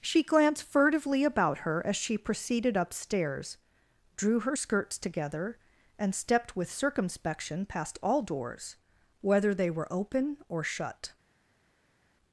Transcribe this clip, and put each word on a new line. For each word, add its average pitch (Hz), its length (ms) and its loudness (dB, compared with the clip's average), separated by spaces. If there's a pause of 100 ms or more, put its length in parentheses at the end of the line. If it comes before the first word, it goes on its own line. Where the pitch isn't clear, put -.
She 320 200 4
glanced 302 400 4
furtively 285 600 4
about 180 360 2
her 165 260 -2
as 196 100 0
she - 220 -2
proceeded 233 580 -2
upstairs, 170 800 -2 (600)
drew 220 220 2
her 254 160 -2
skirts - 440 -2
together, 170 640 -6 (400)
and 196 160 0
stepped - 400 0
with 175 160 -2
circumspection 185 960 -2
past - 360 -8
all 254 200 2
doors, 127 560 -8 (440)
whether 202 320 4
they 185 160 2
were 160 220 -4
open 262 460 -2 (100)
or 160 160 -4
shut. - 480 -6 (1200)